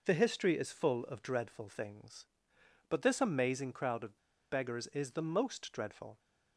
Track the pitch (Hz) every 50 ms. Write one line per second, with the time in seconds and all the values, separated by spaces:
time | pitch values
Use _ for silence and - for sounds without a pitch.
0 | _ - 180 151 233 226 - - - 185 160 135 135 - - - - 151 123 117
1 | - - 135 117 - - 127 120 117 - - - 110 98 - - 110 104 104 104
2 | - - - - - _ _ _ _ _ _ _ - - _ _ _ _ - -
3 | - 254 262 - 277 214 156 131 123 127 131 127 135 127 117 - 143 127 117 117
4 | 117 107 - _ _ _ _ _ _ _ - 135 131 127 120 120 110 - - 143
5 | 143 123 - 160 160 160 165 196 - 123 - - - - - - 107 104 - -
6 | - 110 110 _ _ _ _ _ _ _ _